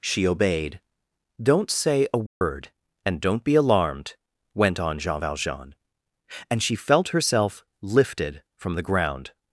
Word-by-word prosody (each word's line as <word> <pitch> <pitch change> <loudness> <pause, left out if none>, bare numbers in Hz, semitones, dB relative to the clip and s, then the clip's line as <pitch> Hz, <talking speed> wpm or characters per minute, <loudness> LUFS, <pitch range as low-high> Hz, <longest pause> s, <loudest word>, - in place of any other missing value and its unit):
She 95 -3 +1
obeyed. 90 -5 -1 0.6
"Don't 150 - +3
say 140 -3 +2
a - - +3
word, 110 -2 -5 0.3
and - - -2
don't 115 +1 0
be 145 - +1
alarmed," 95 - +2 0.4
went 100 -4 +2
on 80 -2 -3
Jean 75 0 -4
Valjean. 70 -3 -5 0.7
And 115 -2 -1
she 115 - +1
felt 150 - +3
herself 120 - +1 0.2
lifted 100 - 0
from 90 -2 -6
the 90 0 -6
ground. 75 -9 -1
95 Hz, 140 wpm, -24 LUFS, 75-120 Hz, 0.7 s, Don't